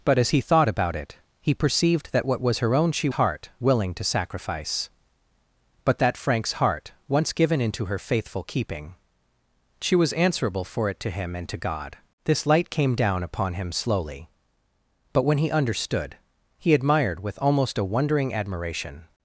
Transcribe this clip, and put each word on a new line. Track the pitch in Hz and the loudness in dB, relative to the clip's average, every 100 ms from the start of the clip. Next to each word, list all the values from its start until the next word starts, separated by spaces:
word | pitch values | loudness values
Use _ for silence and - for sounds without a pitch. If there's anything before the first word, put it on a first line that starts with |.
But | - 127 | 2 2
as | 120 | 4
he | 143 | 2
thought | - 165 135 | 4 4 4
about | 98 87 | 0 -4
it, | 76 73 - _ _ | -4 -10 -18 _ _
he | - | -2
perceived | 139 143 - 170 170 - | 0 0 2 2 2 0
that | 127 | -2
what | 131 117 | 0 -2
was | 123 117 | 0 0
her | 113 | 2
own | 131 170 | 2 2
she | - 143 | 0 -2
heart | 127 110 76 - _ | 2 0 0 -14 _
willing | 123 123 95 | 2 2 0
to | 87 | -4
sacrifice; | 92 113 87 - - 82 78 - - _ _ _ _ _ _ _ _ _ | -2 -2 -4 -6 -6 -8 -6 -8 -8 _ _ _ _ _ _ _ _ _
but | - 123 | -2 2
that | 123 - | 2 0
Frank's | - 117 104 | -2 0 -2
heart, | - 127 78 - - - | 0 0 0 -8 -20 -2
once | 139 156 | 0 0
given | - 160 156 | 0 2 2
into | 113 - 92 | 0 -2 -4
her | 98 | -4
faithful | - 117 - 98 | -2 -2 -2 -8
keeping, | - 135 117 76 76 90 _ _ _ _ _ _ _ _ | -4 -6 -4 -8 -12 -18 _ _ _ _ _ _ _ _
she | - | 2
was | 180 165 | 4 4
answerable | 143 180 - 113 92 | 2 0 2 -2 -2
for | 90 - 104 | -4 -2 -2
it | 95 | -2
to | 107 | -4
him | 90 87 | -4 -4
and | 87 85 | -6 -8
to | 82 | -6
God. | 87 78 71 - _ _ | -4 -4 -8 -12 _ _
This | - 151 147 | 0 0 4
light | 156 175 | 2 2
came | - 135 | 0 0
down | 120 107 92 | 2 2 0
upon | 87 - 95 | -2 -2 -2
him | 90 90 | -2 -6
slowly; | - 120 101 76 69 80 _ _ _ _ _ _ _ _ | -4 -2 -2 -2 -10 -16 _ _ _ _ _ _ _ _
but | 135 | 0
when | 131 147 | 2 2
he | 156 | 2
understood, | 156 123 104 - 104 71 - _ _ _ _ | 2 0 -2 -2 -4 -4 -12 _ _ _ _
he | 170 | 4
admired | 147 139 151 113 82 | 4 4 2 2 -2
with | 101 - | -6 0
almost | 139 143 131 - | 2 2 2 0
a | |
wondering | 98 113 147 151 131 | 0 0 0 0 0
admiration. | 107 101 87 85 82 78 71 78 _ | -4 -4 -4 -4 -6 -8 -12 -18 _